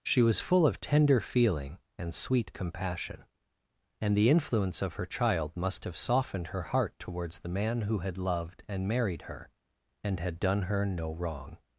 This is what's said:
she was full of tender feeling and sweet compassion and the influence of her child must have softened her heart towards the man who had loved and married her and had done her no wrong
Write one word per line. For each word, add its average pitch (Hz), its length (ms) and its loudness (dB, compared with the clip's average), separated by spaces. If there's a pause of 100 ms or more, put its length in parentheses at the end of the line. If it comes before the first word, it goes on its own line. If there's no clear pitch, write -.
she - 180 2
was 113 180 6
full 175 280 4
of 104 120 0
tender 143 400 4
feeling 82 580 2 (200)
and 87 160 -4
sweet - 400 0
compassion 90 720 -6 (760)
and 104 180 2
the 107 120 6
influence 110 520 2
of 95 140 -4
her 95 100 -4
child 90 500 -2
must 90 300 -2
have 87 120 -6
softened 123 520 -2
her 90 160 -6
heart - 340 -2
towards 87 420 -6
the - 80 -8
man 107 340 -2
who 104 180 0
had 90 180 -4
loved 87 500 -4
and 95 200 -2
married 107 340 0
her - 280 -12 (520)
and 95 180 -2
had 85 200 -4
done 98 240 2
her 101 200 0
no 82 300 -2
wrong 76 440 -6 (220)